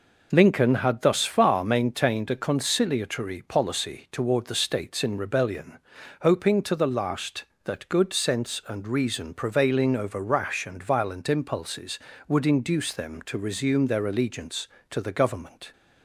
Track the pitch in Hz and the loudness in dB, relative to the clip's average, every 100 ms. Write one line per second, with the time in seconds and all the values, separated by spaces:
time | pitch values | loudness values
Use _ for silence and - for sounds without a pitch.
0 | _ _ _ 147 196 - 120 127 127 117 | _ _ _ 8 8 8 4 4 2 4
1 | 143 - - - 208 95 95 120 120 - | 2 2 0 4 4 4 2 2 0 2
2 | 135 110 107 127 - 143 - - 214 131 | 2 2 -2 -4 0 0 0 0 0 0
3 | 104 - 98 92 - 156 101 - - 71 | -2 -6 -6 -8 -2 0 0 -4 -6 -10
4 | - - 123 123 117 123 - - 85 - | -12 -6 -2 -2 -2 -4 -2 -4 -4 -4
5 | 120 101 98 131 120 85 - - _ - | -4 -4 -2 0 0 -4 -12 -20 _ -20
6 | - - 160 180 196 208 196 170 147 120 | -20 0 2 4 4 2 0 0 0 0
7 | 95 98 - - - _ - 98 - 175 | -2 -4 -8 -12 -16 _ -8 -8 0 2
8 | 190 - - 120 117 - - 104 104 135 | 2 0 0 0 -2 -8 -8 -10 -2 0
9 | 123 104 80 85 113 139 135 131 131 127 | 0 -2 -8 -6 -2 2 2 4 2 0
10 | 104 101 101 139 98 - - 98 - 131 | -2 -6 -2 -2 -2 -6 -8 -10 0 0
11 | 101 92 90 151 - 104 82 - 92 - | 0 -4 -2 -2 -2 -6 -6 -10 -10 -12
12 | - - - 147 143 143 120 170 - - | -14 -20 -2 0 4 2 2 -2 -2 -8
13 | 78 80 - 107 104 98 135 139 131 110 | -10 -12 -8 -6 -4 -2 0 2 2 2
14 | 104 104 120 - 80 - - - _ - | 0 0 -2 -4 -10 -10 -10 -18 _ -6
15 | 101 98 127 98 87 - - _ _ _ | -4 0 0 0 -12 -18 -20 _ _ _